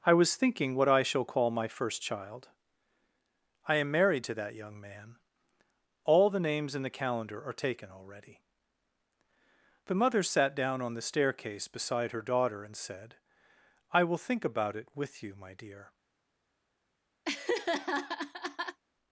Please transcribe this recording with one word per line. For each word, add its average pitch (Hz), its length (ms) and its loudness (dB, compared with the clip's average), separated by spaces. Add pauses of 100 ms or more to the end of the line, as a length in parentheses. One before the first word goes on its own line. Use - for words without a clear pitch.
'I 170 100 8
was 170 220 6
thinking 151 400 0
what 135 140 4
I 135 140 6
shall 127 220 0
call 120 260 2
my 117 160 -2
first - 340 -4
child 107 480 -8 (1160)
I 156 80 2
am 143 160 0
married 160 340 2
to 117 80 -6
that 107 220 -6
young 107 260 -14
man. 104 360 -18 (880)
All 185 280 8
the 196 80 0
names 151 340 0
in 143 80 -2
the 131 80 -4
calendar 113 540 -2
are 123 100 -8
taken 120 360 -4
already.' 95 520 -18 (1500)
The 185 80 0
mother 226 280 4
sat 139 320 2
down 131 260 0
on 120 120 -4
the 113 80 -6
staircase 131 680 -2
beside 120 440 -4
her 117 100 -6
daughter 117 420 0
and 107 140 -16
said, 104 380 -14 (760)
'I 175 140 6
will 170 120 0
think 240 280 -4
about 107 320 -2
it 110 180 -10
with 143 280 -8
you, 98 120 -12
my 95 180 -18
dear. 101 380 -18 (3250)